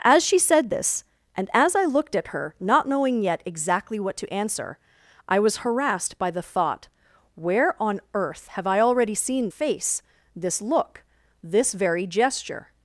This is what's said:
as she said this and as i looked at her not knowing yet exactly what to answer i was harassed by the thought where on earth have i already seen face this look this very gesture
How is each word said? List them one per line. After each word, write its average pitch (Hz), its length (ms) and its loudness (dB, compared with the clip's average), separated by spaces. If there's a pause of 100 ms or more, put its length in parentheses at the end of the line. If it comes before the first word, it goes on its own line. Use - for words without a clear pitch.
as 294 200 6
she 370 160 4
said 302 300 4
this - 340 -2 (320)
and 190 180 -4
as 302 220 4
i 392 100 2
looked 269 300 0
at - 120 -2
her 156 320 -6
not 247 280 2
knowing 269 360 0
yet 175 220 -2
exactly 180 540 -4
what 190 180 -4
to - 160 -10
answer 202 440 -6 (500)
i 190 120 4
was 208 180 4
harassed 240 600 -2
by 180 140 -2
the 175 100 -4
thought - 460 -2 (480)
where 190 460 0
on 208 200 -2 (120)
earth 180 380 -4
have 185 160 -6
i 190 120 2
already 233 360 2
seen 254 340 -2
face - 520 -4 (340)
this 175 260 -4
look 247 420 -2 (400)
this 196 300 0
very 180 340 -2
gesture 220 640 -2 (140)